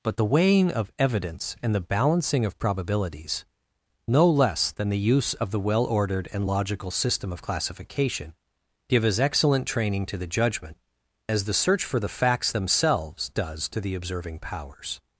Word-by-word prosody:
But 110 -1 -3
the 110 - +2
weighing 180 - +5
of 110 - -4
evidence 100 -7 -1
and 115 -3 0
the 100 - +1
balancing 135 - +1
of 100 - -6
probabilities, 95 -6 -3 0.6
no 150 +9 +6
less 140 -5 +3
than 105 - -4
the 100 0 0
use 120 +6 +2
of 115 -4 -4
the 105 0 -2
well 105 +4 +1
ordered 100 -6 -1
and 100 -1 -2
logical 100 -1 -2
system 100 -6 0
of 90 - -10
classification, 80 - -3 0.5
give 120 -3 +3
as 110 0 +2
excellent 140 0 +3
training 100 -5 -1
to 100 - -6
the 90 -1 -7
judgment 100 -5 -1 0.5
as 105 -2 0
the 105 -1 -3
search 185 - +3
for 125 - -1
the 100 - -3
facts 125 -1 +1
themselves 90 -6 +1
does 80 -1 -4
to 110 - -5
the 95 -2 -4
observing 90 -3 -7
powers. - - -8
105 Hz, 170 wpm, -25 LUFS, 95-125 Hz, 0.6 s, no